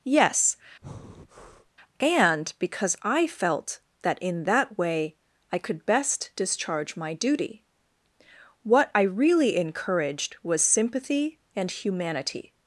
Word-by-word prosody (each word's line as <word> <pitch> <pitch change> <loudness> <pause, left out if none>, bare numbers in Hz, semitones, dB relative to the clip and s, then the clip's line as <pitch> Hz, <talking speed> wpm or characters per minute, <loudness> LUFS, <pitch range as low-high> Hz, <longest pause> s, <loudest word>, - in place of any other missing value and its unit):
Yes, 290 +2 +5 1.4
and 180 - +3
because 180 0 -1
I 325 +5 +2
felt 340 - -3 0.2
that - - -1
in 175 -2 -4
that 255 -5 +2
way 160 -3 -2 0.4
I 180 - -2
could 160 - -7
best 255 +7 +1
discharge 165 -5 -3
my 160 -2 -7
duty. 230 - -2 1.0
What 250 +6 +5
I 205 - +5
really 265 - +3
encouraged 160 -3 -2
was 165 -2 0
sympathy 270 - +2 0.2
and 190 -2 -3
humanity. 180 -5 -5
195 Hz, 110 wpm, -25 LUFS, 170-270 Hz, 1.4 s, Yes